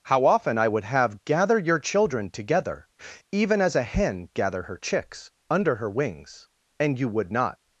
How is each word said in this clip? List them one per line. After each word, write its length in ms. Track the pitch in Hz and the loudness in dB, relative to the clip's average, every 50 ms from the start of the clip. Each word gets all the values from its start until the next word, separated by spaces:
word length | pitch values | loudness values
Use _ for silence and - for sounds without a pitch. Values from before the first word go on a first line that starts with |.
| _ | _
How 220 | - 139 131 131 | 2 2 6 6
often 320 | 151 208 226 - 147 117 | 6 4 4 2 0 2
I 100 | 113 113 | 2 2
would 160 | 113 104 110 98 | 2 2 0 -2
have 400 | 107 131 135 123 113 104 101 _ | 0 2 2 2 2 0 -6 _
gather 340 | - 147 165 196 196 226 226 | -2 0 2 2 2 2 0
your 200 | 170 160 165 151 | 2 0 0 0
children 520 | - - - 202 214 - - 117 101 92 | -2 0 0 2 0 2 0 -4 -6 -6
together, 560 | - - 107 107 151 180 143 92 73 73 - _ _ _ - - - - _ _ | -8 -12 -2 0 0 0 0 -2 -8 -8 -12 _ _ _ -20 -20 -20 -20 _ _
even 300 | - 202 220 190 214 208 | -2 0 2 2 2 2
as 140 | 190 180 - | 2 2 2
a 80 | 147 120 | 0 -2
hen 460 | - - 180 202 151 101 90 87 - _ | 0 -2 0 0 0 -2 -6 -10 -8 _
gather 300 | - 101 98 92 92 87 | -2 -2 -2 -2 -6 -8
her 140 | - 92 | -10 -12
chicks 540 | - - - 202 165 - - - - - - _ _ _ _ | -12 -6 -4 -4 -4 -4 -6 -18 -20 -20 -20 _ _ _ _
under 260 | 147 190 208 156 127 | -2 0 2 0 -2
her 140 | 104 117 104 | -2 -4 -4
wings, 580 | 98 123 151 117 82 71 69 - - - - _ _ _ _ _ _ _ | -2 -2 -2 -2 -6 -10 -18 -20 -20 -20 -20 _ _ _ _ _ _ _
and 200 | 147 151 139 120 | 0 0 0 0
you 80 | 135 120 | -2 -2
would 220 | 101 110 101 87 | 0 -2 -2 0
not! 280 | 104 120 123 101 - _ _ _ _ _ | 0 0 0 -2 -4 _ _ _ _ _